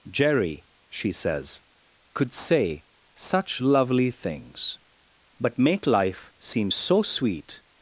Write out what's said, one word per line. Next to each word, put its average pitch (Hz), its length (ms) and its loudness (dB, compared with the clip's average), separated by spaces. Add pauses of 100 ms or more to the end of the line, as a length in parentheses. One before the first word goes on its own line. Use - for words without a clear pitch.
Jerry," 104 560 0 (240)
she - 220 -4
says," 76 500 -4 (520)
could 131 200 -2
say 92 500 0 (320)
Such - 460 -2
lovely 127 480 2
things, - 720 -8 (600)
but 123 200 -2
make 160 260 2
life 98 540 0
seem 101 320 -2
so 190 320 2
sweet - 600 -2 (200)